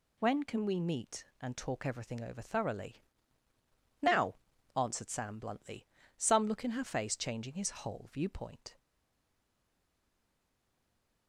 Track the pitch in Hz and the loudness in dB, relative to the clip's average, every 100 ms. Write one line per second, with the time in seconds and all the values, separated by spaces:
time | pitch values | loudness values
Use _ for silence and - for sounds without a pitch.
0 | _ _ 226 285 285 220 208 185 170 143 | _ _ 4 4 2 0 2 2 2 0
1 | - - - _ 127 - - 131 139 123 | -2 -12 -14 _ -6 -4 -4 -2 -2 -4
2 | 113 120 117 120 - 220 196 104 101 - | -6 -6 -6 -8 -2 0 0 -2 -8 -14
3 | _ _ _ _ _ _ _ _ _ _ | _ _ _ _ _ _ _ _ _ _
4 | 285 185 98 - _ _ _ - 120 - | 4 6 4 -2 _ _ _ 0 0 -2
5 | 104 - 107 107 113 104 - 104 _ _ | -4 -4 -4 -6 -8 -8 -10 -12 _ _
6 | - _ - 220 214 220 254 233 254 123 | -20 _ 6 6 6 0 -2 -2 0 0
7 | 107 - - 113 123 165 202 - 117 - | 0 -2 -2 -2 -4 -4 -4 -4 -6 -6
8 | - 139 190 - 113 107 - - _ _ | -8 -2 -2 -2 -10 -10 -18 -20 _ _
9 | _ _ _ _ _ _ _ _ _ _ | _ _ _ _ _ _ _ _ _ _
10 | _ _ _ _ _ _ _ _ _ _ | _ _ _ _ _ _ _ _ _ _
11 | _ _ | _ _